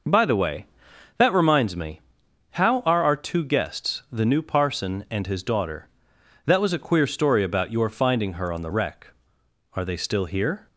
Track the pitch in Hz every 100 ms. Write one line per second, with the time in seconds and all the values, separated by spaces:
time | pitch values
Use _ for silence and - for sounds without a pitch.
0 | - 202 208 107 85 76 - _ - -
1 | - _ 240 185 160 151 110 87 80 -
2 | _ _ _ _ _ - 196 254 165 170
3 | 156 147 - 175 139 139 76 - - -
4 | _ 113 113 147 156 147 143 - 95 95
5 | - 110 95 95 - 110 82 78 - _
6 | _ _ _ _ - 185 202 170 - 165
7 | 139 - 147 117 92 95 92 113 113 -
8 | 127 123 101 85 90 85 82 104 90 -
9 | - _ _ _ _ _ _ - 90 87
10 | - 104 87 95 113 202 -